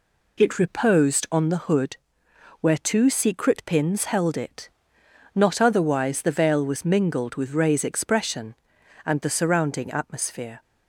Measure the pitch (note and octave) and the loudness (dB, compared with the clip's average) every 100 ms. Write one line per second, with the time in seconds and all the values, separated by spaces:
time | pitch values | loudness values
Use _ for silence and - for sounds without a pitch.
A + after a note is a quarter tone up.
0 | _ _ _ - G#3 - F3+ - A#3 F3+ | _ _ _ 0 2 2 -2 0 4 4
1 | C#3+ C#3+ - D#3+ D#3+ F3 - D3 C3+ - | 4 0 -2 -2 0 -2 0 0 0 -8
2 | _ _ _ _ - - E3 D#3 - G#3+ | _ _ _ _ -20 -2 0 0 0 2
3 | C4 - A3+ F#3 - - - E3 D3+ G#3 | 2 2 -2 0 0 0 0 0 0 -2
4 | - G#3 E3+ D3 A#2+ - - _ _ _ | -2 -2 -2 -4 -10 -14 -20 _ _ _
5 | _ _ - F#3+ G3+ - A#3 G3+ D#3 C#3 | _ _ -8 2 2 4 2 4 2 0
6 | C3 C#3 E3+ D3 D#3+ D3+ C#3 C#3 E3+ G3 | -2 -2 -2 2 2 2 0 -2 0 2
7 | F#3 C#3 A#2+ C#3 C3+ D3+ D#3+ D3 - - | 2 -2 -4 -6 -4 0 2 0 -2 -6
8 | - A3 - C3+ A2 - _ _ _ - | -2 -2 -2 -8 -12 -18 _ _ _ -12
9 | - D3+ A2+ - E3 F3 D3+ C#3 A#2+ D3 | -4 -2 -2 -2 2 2 0 -4 -6 -6
10 | - D3 - - A#2 A2+ _ _ | -8 -8 -10 -8 -14 -14 _ _